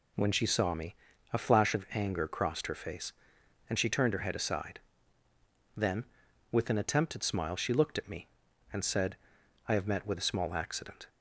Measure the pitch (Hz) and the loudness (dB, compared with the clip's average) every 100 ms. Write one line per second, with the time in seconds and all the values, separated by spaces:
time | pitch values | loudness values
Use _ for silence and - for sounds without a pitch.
0 | _ - 104 - 110 - 92 82 82 - | _ 0 2 2 0 2 2 0 -6 -10
1 | - _ _ 117 - 113 104 104 - 110 | -20 _ _ -6 6 6 8 0 -2 -2
2 | 101 87 78 - 82 80 - 78 85 76 | -2 -2 -4 -2 -2 -2 -6 -6 -8 -8
3 | - _ _ _ _ _ - 117 117 - | -10 _ _ _ _ _ -4 0 0 2
4 | 123 95 98 - - 78 - - _ _ | 2 2 -4 -4 -2 -4 -4 -14 _ _
5 | _ _ _ _ _ _ _ - 104 95 | _ _ _ _ _ _ _ -2 0 0
6 | 127 _ _ _ _ 120 - 107 101 147 | -6 _ _ _ _ 0 2 -2 2 0
7 | 160 - - 98 80 90 - 123 151 - | 0 -4 -4 -2 -2 -4 0 2 2 0
8 | - 87 - _ _ _ _ 101 - 104 | -6 -12 -12 _ _ _ _ -4 0 0
9 | 95 - - _ _ _ - 107 98 98 | 0 -4 -20 _ _ _ 0 0 2 -2
10 | 104 90 - 98 85 87 80 - - - | -2 -2 -2 -2 -2 -2 -4 -8 -10 -16
11 | - _ | -20 _